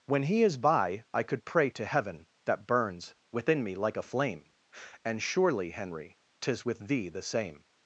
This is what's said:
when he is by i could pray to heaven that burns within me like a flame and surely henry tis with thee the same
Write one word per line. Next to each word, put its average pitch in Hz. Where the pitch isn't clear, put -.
when 139
he 196
is 190
by 113
i 117
could -
pray 151
to 113
heaven 98
that 104
burns 107
within 131
me 95
like 104
a 92
flame 117
and 113
surely 135
henry 85
tis 123
with 110
thee 110
the 85
same 87